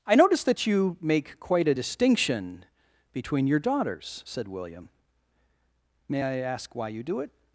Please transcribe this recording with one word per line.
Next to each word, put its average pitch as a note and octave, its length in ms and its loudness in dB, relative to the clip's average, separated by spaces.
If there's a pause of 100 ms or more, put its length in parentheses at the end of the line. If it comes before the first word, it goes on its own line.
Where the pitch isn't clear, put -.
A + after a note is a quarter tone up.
"I G#3 100 4
notice F4 280 6
that - 240 0
you G3 340 2
make D#3 380 0
quite F3 280 0
a C#3+ 80 4
distinction A#2 880 0 (480)
between C3+ 340 -2
your D3 140 2
daughters," G3 640 -4
said A2 240 -10
William. F2+ 420 -12 (1160)
"May C#3 160 -2
I C3 160 -4
ask B2+ 380 -8
why A2+ 140 -6
you A2 120 -10
do F3+ 180 -6
it?" C#4 100 -10 (240)